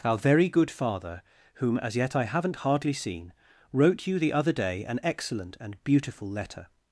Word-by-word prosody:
Our 115 Hz, -1 st, +2 dB
very 150 Hz, -, +5 dB
good 165 Hz, -1 st, +3 dB
Father, 95 Hz, -8 st, -5 dB, 0.3 s
whom 120 Hz, -2 st, 0 dB
as 120 Hz, -2 st, -5 dB
yet 130 Hz, +3 st, 0 dB
I 130 Hz, -, +3 dB
haven't 170 Hz, +9 st, -2 dB
hardly 145 Hz, +1 st, +1 dB
seen, 90 Hz, -10 st, -7 dB, 0.4 s
wrote 165 Hz, +8 st, +4 dB
you 190 Hz, 0 st, 0 dB
the 155 Hz, -4 st, +1 dB
other 150 Hz, +3 st, +3 dB
day 95 Hz, -, -3 dB
an 120 Hz, +2 st, -4 dB
excellent 115 Hz, -, -4 dB
and 105 Hz, -3 st, -13 dB
beautiful 135 Hz, -8 st, +1 dB
letter. 100 Hz, -1 st, -9 dB
125 Hz, 180 wpm, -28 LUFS, 105-150 Hz, 0.4 s, very